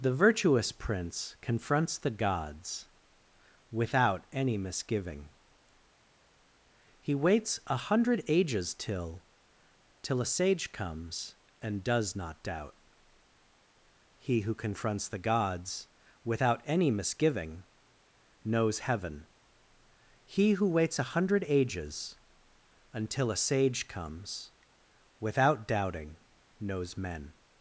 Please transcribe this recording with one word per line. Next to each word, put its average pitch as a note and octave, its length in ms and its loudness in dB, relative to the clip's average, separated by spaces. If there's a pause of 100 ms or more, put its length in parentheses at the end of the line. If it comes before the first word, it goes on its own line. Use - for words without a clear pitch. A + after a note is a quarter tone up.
"The B2+ 120 2
virtuous D3+ 580 6
prince - 680 -6
confronts D3 580 0
the C#3+ 100 -2
gods, F2+ 800 -4 (800)
without A2 600 2
any C3 260 0
misgiving. F2+ 720 -4 (1700)
He C#3+ 160 -2
waits F#3+ 520 2
a B2+ 100 0
hundred A3+ 500 4
ages D3 460 2
till F2 500 -6 (760)
till C3 180 -2
a A#2 60 0
sage F#3 480 0
comes, E2 640 -8 (260)
and G#2 240 -4
does A2+ 320 0
not E2 260 -10
doubt. D#2+ 320 -8 (1400)
He A#2+ 240 0
who G#2+ 120 -2
confronts G#2 540 -4
the F#2+ 160 -8
gods, G2 640 -2 (380)
without A#2 400 2
any D#3 260 2
misgiving, F#2+ 720 0 (800)
knows A2 360 2
heaven; F2 480 -4 (920)
he G3+ 340 2
who G3 120 2
waits E3 320 2
a - 160 -4
hundred F#3 320 2
ages B2+ 680 0 (760)
until A2+ 400 -2
a F#2+ 60 -2
sage C3+ 500 0
comes, E2+ 640 -10 (680)
without A2+ 480 2
doubting, E2+ 520 -2 (420)
knows F#2+ 380 -4
men. E2 380 -8 (240)